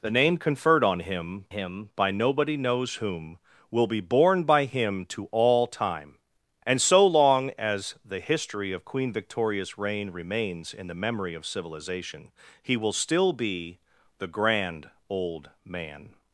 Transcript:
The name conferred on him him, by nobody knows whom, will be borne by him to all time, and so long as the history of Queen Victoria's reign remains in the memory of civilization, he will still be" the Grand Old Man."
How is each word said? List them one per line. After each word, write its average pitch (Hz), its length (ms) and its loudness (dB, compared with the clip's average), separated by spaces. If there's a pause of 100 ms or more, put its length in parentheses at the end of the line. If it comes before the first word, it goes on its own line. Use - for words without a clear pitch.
The 110 100 -4
name 147 260 4
conferred 156 460 4
on 92 180 2
him 92 480 -6
him, 101 480 -8
by 98 140 2
nobody 139 460 0
knows 127 400 -2
whom, 85 420 -8 (320)
will 117 160 4
be 107 140 -2
borne 165 440 4
by 147 220 4
him 104 400 -2
to - 260 -8
all 120 340 4
time, 78 520 -6 (460)
and 127 160 2
so 196 260 8
long 139 520 6
as 104 360 -4 (100)
the 95 160 -8
history 104 520 -4
of 90 120 -8
Queen 131 280 -4
Victoria's 104 680 -4
reign 101 320 -4
remains 87 640 -6
in 92 120 -12
the 85 80 -10
memory 98 400 -4
of 78 120 -12
civilization, 82 840 -10 (320)
he 127 140 0
will 107 160 0
still 180 400 2
be" 92 460 -6 (400)
the 98 80 -6
Grand 95 640 -2 (180)
Old 85 420 -4 (140)
Man." 80 500 -10 (180)